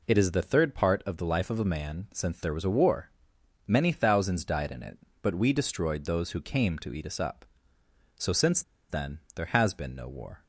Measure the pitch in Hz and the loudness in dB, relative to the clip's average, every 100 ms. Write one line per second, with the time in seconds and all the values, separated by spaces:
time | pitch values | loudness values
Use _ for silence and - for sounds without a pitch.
0 | - 101 92 90 - 139 160 - 95 98 | 4 4 4 2 2 2 2 2 2 2
1 | - 87 85 82 - 113 101 78 73 80 | -2 -4 0 0 0 -2 0 -2 -4 -8
2 | 107 - 90 - 85 76 95 110 170 73 | -10 -4 -4 -2 -4 -2 0 2 2 2
3 | - _ _ _ _ _ - 117 175 - | -8 _ _ _ _ _ 0 2 2 2
4 | 110 101 95 87 - 82 73 62 52 50 | 4 4 2 -2 -2 -2 -2 -8 -12 -16
5 | _ _ 107 87 120 139 - - 82 76 | _ _ -2 2 2 2 -2 -2 -2 -2
6 | 76 85 85 87 - - 104 80 - 69 | 0 -2 -2 -6 -4 0 0 -2 -6 -8
7 | - - 78 - - _ _ _ _ _ | -8 -6 -6 -6 -20 _ _ _ _ _
8 | _ _ - 90 165 175 - _ _ 78 | _ _ -2 2 2 2 -4 _ _ -6
9 | 71 76 _ - 82 120 110 - 67 64 | -6 -10 _ -8 0 2 2 0 -8 -8
10 | 64 67 52 98 | -12 -12 -14 -16